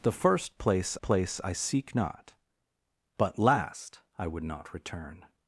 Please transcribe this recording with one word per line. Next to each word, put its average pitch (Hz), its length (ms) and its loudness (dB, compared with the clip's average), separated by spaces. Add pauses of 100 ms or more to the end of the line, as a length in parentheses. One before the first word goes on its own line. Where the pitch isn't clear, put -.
The 117 80 4
first - 460 0
place 92 440 2
place 92 420 2
I 92 120 -4
seek - 420 -2
not, - 380 -2 (800)
but 98 220 0
last 110 640 2 (160)
I 87 100 -4
would 82 160 -6
not 76 300 -8
return." 85 500 -12 (240)